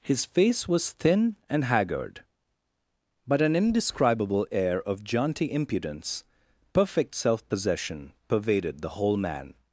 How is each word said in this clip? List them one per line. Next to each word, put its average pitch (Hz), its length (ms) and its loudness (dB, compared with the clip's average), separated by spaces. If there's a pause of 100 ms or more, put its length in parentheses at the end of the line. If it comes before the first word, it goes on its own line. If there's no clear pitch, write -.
His - 240 0
face 226 420 2
was 170 240 0
thin 208 440 2 (140)
and 143 160 0
haggard; 90 580 0 (1040)
but 139 140 2
an 156 140 4
indescribable 117 960 2
air 92 300 0
of 101 220 -6
jaunty 131 480 -2
impudence 87 720 -4 (500)
perfect 185 420 0
self - 360 -2
possession 85 640 -4 (160)
pervaded 98 520 0
the 80 100 -8
whole 104 260 0
man. 76 380 -6 (180)